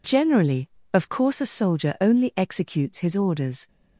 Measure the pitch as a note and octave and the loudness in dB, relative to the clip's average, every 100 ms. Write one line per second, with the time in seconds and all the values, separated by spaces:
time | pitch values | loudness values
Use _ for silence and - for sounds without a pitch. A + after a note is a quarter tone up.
0 | - C4 D#4+ C4 D3+ C3 C3+ - _ F#3+ | 2 2 4 2 2 0 -6 -16 _ -2
1 | - - C4 - C#4 - G3+ D#3+ D3 - | 0 -2 -2 0 -2 0 0 0 -2 0
2 | G3+ A#3+ B3 - F#3 - F3+ D#3 C#3 - | 2 2 0 -2 -2 -2 -4 -2 -4 -2
3 | F3 F#3+ G3 D#3 C3 B2+ - _ _ | -4 0 -2 -2 -4 -6 -12 _ _